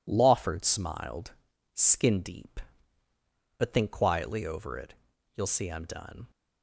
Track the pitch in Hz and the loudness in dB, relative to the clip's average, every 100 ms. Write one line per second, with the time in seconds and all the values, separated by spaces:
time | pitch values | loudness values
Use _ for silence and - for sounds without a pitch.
0 | - 107 131 123 - 82 - - 85 - | 0 6 6 6 2 -2 -2 -2 -4 -6
1 | - 58 117 - _ _ _ - - - | -8 -10 -12 -20 _ _ _ 0 0 4
2 | 131 98 87 87 - - - _ _ _ | 4 2 -2 -12 -12 -12 -14 _ _ _
3 | _ _ _ _ _ _ 117 127 107 - | _ _ _ _ _ _ 0 2 0 2
4 | 98 85 - 110 80 80 - 62 - - | 2 2 -2 -6 -6 -6 -8 -10 -10 -18
5 | _ _ _ - 98 - 92 80 82 - | _ _ _ -6 -4 -2 -4 -6 -10 -12
6 | - - 120 _ _ _ | -12 -14 -16 _ _ _